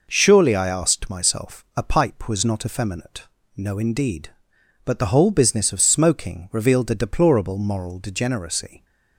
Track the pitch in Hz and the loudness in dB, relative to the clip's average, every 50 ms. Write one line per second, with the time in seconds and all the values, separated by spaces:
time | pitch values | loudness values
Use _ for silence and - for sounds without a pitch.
0 | _ - - - - 196 202 196 180 135 104 92 92 92 92 92 87 - - - | _ -6 -2 2 6 6 6 6 6 4 2 0 0 -2 -4 -4 -2 -2 -2 -2
1 | - - 95 90 87 - - - - - - - _ _ _ - - - - 160 | -4 -10 -8 -2 -2 -2 -2 -4 -12 -14 -18 -20 _ _ _ -8 -4 0 2 2
2 | 139 - - - - - 110 92 107 117 110 - - 107 - - 120 104 90 82 | 2 0 -4 -10 -6 -6 -4 -2 0 0 -2 -2 -4 -6 -4 -4 -4 -4 -4 -8
3 | - - _ - - _ _ _ _ _ _ - 98 101 98 101 113 117 113 139 | -12 -16 _ -20 -20 _ _ _ _ _ _ -8 -6 -6 -4 -2 -2 -2 -2 -2
4 | 143 123 90 73 - - _ _ _ _ _ _ _ _ _ _ _ - 123 - | -2 -4 -4 -8 -12 -18 _ _ _ _ _ _ _ _ _ _ _ -6 -2 -2
5 | 123 95 123 139 175 220 202 151 127 107 - 110 101 - - 92 - - - - | -2 2 4 4 4 4 4 4 2 2 2 -2 -4 -4 -2 0 2 2 4 4
6 | 156 170 156 - - 95 87 85 87 95 - 113 107 131 131 127 120 - 113 98 | 4 4 2 0 -6 -10 -10 -10 -12 -8 -6 0 2 2 2 2 2 -2 -2 -4
7 | 120 104 - - 170 170 139 110 92 92 95 101 104 101 101 95 90 87 90 92 | -2 -4 0 2 4 4 4 2 0 -2 -4 -4 -2 -2 -4 -4 -6 -8 -12 -10
8 | 95 101 92 - 120 123 131 107 85 82 - - - - - - _ _ _ _ | -12 -10 -6 -4 -4 -4 -4 -6 -6 -6 -8 -8 -8 -10 -20 -20 _ _ _ _
9 | _ _ _ | _ _ _